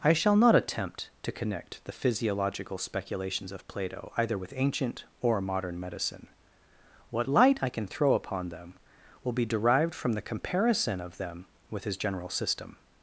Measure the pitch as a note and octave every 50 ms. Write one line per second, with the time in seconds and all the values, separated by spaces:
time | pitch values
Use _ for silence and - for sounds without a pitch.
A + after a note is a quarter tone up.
0 | - D3+ E3+ - - G#3 G#3 G#3 A#3 A#3+ G3 C3 - - - - G2 F2+ - -
1 | - - _ _ - - - - A2+ G#2+ G2+ - - - - - _ - - -
2 | - B2+ A2+ - A#2 G#2+ G2+ G2+ G2 G2+ G2 - F#2+ - G2 F#2 - - - G2+
3 | F#2 - G#2+ F#2+ F#2+ F#2+ - - G2 F#2 G2 F#2 - - - G#2+ G2 F2+ F#2 F#2+
4 | G2 G2 - - A#2 G#2+ A2 F#2+ F#2+ - - C3 C3 C#3 C3 - C3+ A#2+ - -
5 | - _ _ _ - A#2+ A2+ G2+ F#2+ F#2+ F#2+ F#2+ F#2 F2+ F2 F2 F2+ F2+ F#2 F#2
6 | - - F#2+ - - - _ _ _ _ _ _ _ _ _ _ _ _ - -
7 | - - A#2+ A#2 A#2+ B2+ C#3 E3+ A#3+ C4+ C4+ - - B2 - A#2+ G#2+ G2+ - -
8 | D3 C#3 B2 G#2 - - G2+ F#2 F2+ F2+ E2 E2+ F2 F2 F2+ - _ _ _ _
9 | - - - - _ B2+ A#2 B2 A#2+ A2 A2+ G#2+ G#2+ A#2+ B2 C#3 D#3+ E3+ - -
10 | - B2+ A2 G#2 - - A2+ G#2+ - - - F#3 G#3+ A#3+ A3 - - A#2+ G2 F#2
11 | F2+ F2+ - - F#2+ F2 E2+ F2 F#2 _ _ _ _ _ A2 G2 - G#2+ F#2+ -
12 | - G2+ F#2+ F2+ F2 F2+ - - - - - - F#2+ F#2 F2+ _ _ _ _ _